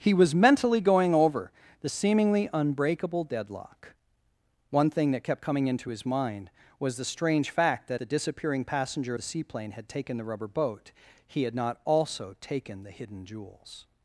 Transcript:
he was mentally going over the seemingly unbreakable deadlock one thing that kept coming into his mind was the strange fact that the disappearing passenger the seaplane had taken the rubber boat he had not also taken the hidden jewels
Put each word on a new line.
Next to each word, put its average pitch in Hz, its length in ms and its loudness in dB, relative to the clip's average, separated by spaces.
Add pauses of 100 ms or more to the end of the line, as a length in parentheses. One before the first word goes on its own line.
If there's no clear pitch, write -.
he 208 140 4
was 175 180 6
mentally 233 480 6
going 185 320 4
over 151 380 2 (300)
the 147 80 -4
seemingly 208 600 2
unbreakable 156 720 0
deadlock 104 720 -10 (760)
one 147 180 4
thing 151 220 0
that 123 120 -2
kept - 200 -4
coming 143 240 0
into 127 240 -4
his 110 160 -8
mind 120 440 -4 (300)
was 131 160 -4
the 127 80 -8
strange 156 460 -2
fact 160 380 -2
that 123 120 -4
the 123 80 -8
disappearing 143 580 -4
passenger 131 540 -4
the 113 100 -10
seaplane 110 440 -8
had 107 180 -16
taken 135 260 -8
the 113 80 -6
rubber 110 240 -8
boat 120 460 -4 (340)
he 143 160 -2
had 117 120 -4
not 120 280 -4
also 151 560 -2
taken 104 440 -8
the 101 80 -16
hidden 101 340 -14
jewels 101 600 -18 (180)